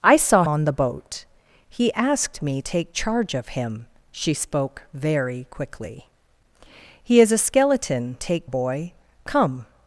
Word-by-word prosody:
I 290 - +9
saw 220 - +5
on 150 0 0
the 150 - +1
boat. 135 -3 -4 0.4
He 240 -1 0
asked 280 - 0
me 135 -2 -3
take 170 +1 -4
charge 220 -5 -2
of 125 -3 -6
him," 115 -3 -7 0.2
she 160 - -2
spoke 140 -1 -4
very 135 -4 -2
quickly. - - -12 1.0
"He 240 -1 +6
is 225 -1 +8
a 225 0 +4
skeleton, 225 - +2
take 170 +1 -4
boy. 130 +6 -4 0.3
Come." 130 - 0
150 Hz, 140 wpm, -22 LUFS, -, 1.0 s, I